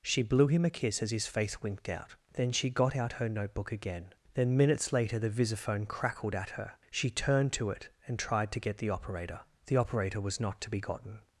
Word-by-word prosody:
She 130 - +3
blew 130 +5 +7
him 170 +3 +4
a 170 - +3
kiss 110 -8 -1
as 110 - -1
his 110 -2 0
face 105 -1 -2
winked 100 -2 -6
out. - - -6 0.2
Then 125 -1 +1
she 130 +2 +2
got 130 +1 +3
out 120 -2 -1
her 115 - -2
notebook 100 -1 -5
again. 95 -5 -7 0.2
Then 125 0 +3
minutes 140 +1 +5
later 115 -4 +2
the 115 0 0
visiphone 110 -2 0
crackled - - -2
at - - -4
her. - - -8 0.2
She 130 - 0
turned 135 +3 +3
to 115 -6 0
it 95 - -7 0.2
and 120 - -4
tried 105 -1 0
to - - -2
get 105 -1 -3
the 110 - -2
operator. 90 -4 -5 0.3
The 135 - +3
operator 110 -4 +1
was 100 -1 -2
not 105 -4 -3
to - - -5
be 105 -2 -2
gotten. 105 +1 -8
110 Hz, 220 wpm, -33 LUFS, 105-125 Hz, 0.3 s, blew